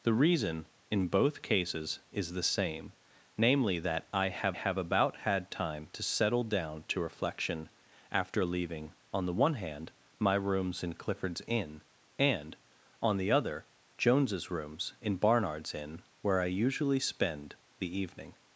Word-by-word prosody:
The 115 - +4
reason 120 - +3 0.2
in 95 -4 +1
both 140 - +3
cases 85 -4 0
is 90 -4 -3
the 90 -1 -3
same, 80 0 0 0.4
namely, 115 -4 +5
that 80 -1 -2
I 95 -1 +2
have 95 - -1
have - - -1
about - - +2
had 95 -2 -1
time 75 -1 -4
to - - -7
settle 120 +3 +3
down 80 -8 -3
to 95 - 0
reflection 80 -1 -3 0.4
after - - +1
leaving, 85 -2 -4 0.2
on 95 -2 -1
the 90 - -1
one 150 - +4
hand, 80 - -7 0.3
my 100 -2 +4
rooms 95 -2 -1
in 85 -1 -4
Clifford's 90 0 -4
Inn 85 -10 -2 0.4
and, 110 - +2 0.5
on 110 -3 +3
the 95 0 +1
other, - - +2 0.3
Jones's 120 - +3
rooms 80 -1 -4
in 105 -5 -1
Barnard's 95 -7 +2
Inn 75 +2 -9 0.2
where 95 -2 +2
I 90 - +1
usually 135 - +1
spend 75 - -1 0.2
the 90 +1 -3
evening. 95 -3 -7
95 Hz, 150 wpm, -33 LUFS, 80-105 Hz, 0.5 s, namely